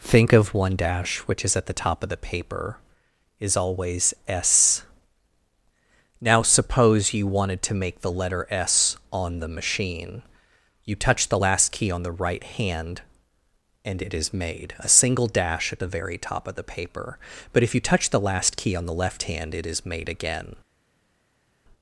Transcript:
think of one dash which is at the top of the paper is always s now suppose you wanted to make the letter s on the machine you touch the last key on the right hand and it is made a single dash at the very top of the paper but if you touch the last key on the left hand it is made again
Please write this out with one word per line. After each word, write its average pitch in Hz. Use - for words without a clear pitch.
think 117
of 107
one 95
dash 87
which -
is 101
at 92
the 92
top -
of 98
the 85
paper 90
is 104
always 92
s -
now 113
suppose 110
you 104
wanted 98
to -
make 95
the 92
letter 90
s -
on 87
the 80
machine 87
you 104
touch -
the 101
last 95
key 101
on 87
the 87
right 87
hand 87
and 95
it 92
is 80
made 87
a -
single 123
dash 87
at -
the 92
very 90
top -
of -
the -
paper -
but 143
if 117
you 123
touch -
the 113
last 98
key 98
on 87
the 82
left 90
hand 80
it 82
is 85
made 82
again 82